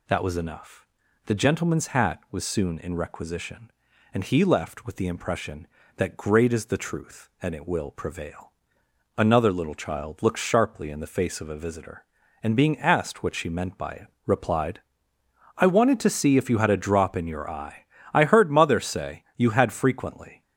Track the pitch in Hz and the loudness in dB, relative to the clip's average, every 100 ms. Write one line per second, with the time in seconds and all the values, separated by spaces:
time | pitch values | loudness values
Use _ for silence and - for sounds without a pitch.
0 | _ 92 95 87 82 78 - - _ _ | _ -2 0 -4 -6 -10 -18 -20 _ _
1 | _ _ - 104 131 160 170 160 - 131 | _ _ -4 2 2 2 0 0 0 0
2 | 101 73 _ 95 - - 92 80 90 85 | 0 -2 _ -8 -4 -2 -2 -4 -6 -6
3 | 80 - 82 85 - - 113 _ _ _ | -6 -8 -8 -8 -10 -16 -20 _ _ _
4 | _ 98 98 135 196 107 82 - - - | _ -8 0 2 4 2 0 -12 -14 -6
5 | 90 87 - 90 - 78 85 _ _ - | -6 -4 -6 -6 -8 -14 -16 _ _ -6
6 | 90 - - 107 123 120 - - - 76 | -6 -4 2 4 4 0 -2 -6 -4 -10
7 | 67 - - _ 90 78 78 85 69 - | -12 -20 -20 _ -10 -8 -6 -6 -6 -10
8 | 78 - 73 - - _ _ _ _ _ | -10 -10 -14 -16 -20 _ _ _ _ _
9 | _ - 107 117 113 90 78 73 - 76 | _ 0 4 6 4 0 -6 -8 -8 -8
10 | 73 76 110 - - 120 107 - 78 73 | -8 -2 -2 -2 0 2 0 -4 -10 -10
11 | 78 - 87 - 78 78 82 80 - - | -8 -4 -4 -6 -12 -10 -10 -10 -16 -20
12 | _ _ _ _ 113 110 151 151 151 151 | _ _ _ _ -2 2 2 2 0 0
13 | - - 87 - 90 85 92 - 76 - | -2 -6 -6 -6 -6 -6 -6 -8 -10 -10
14 | - _ - 95 - 82 78 - _ _ | -18 _ -2 -2 0 -2 -2 -8 _ _
15 | _ _ _ _ _ - 180 180 247 285 | _ _ _ _ _ 2 4 6 4 4
16 | - - 143 135 - 110 107 95 98 98 | 0 2 4 4 4 2 4 2 2 2
17 | 92 92 82 76 76 78 73 - _ _ | 2 -2 -6 -8 -8 -10 -12 -16 _ _
18 | - 143 151 226 175 147 156 107 - 85 | -2 2 6 6 6 6 6 4 0 -6
19 | 71 76 _ - 120 113 120 - 139 123 | -8 -12 _ 0 2 4 2 2 0 0
20 | 90 - - - _ | -10 -12 -20 -20 _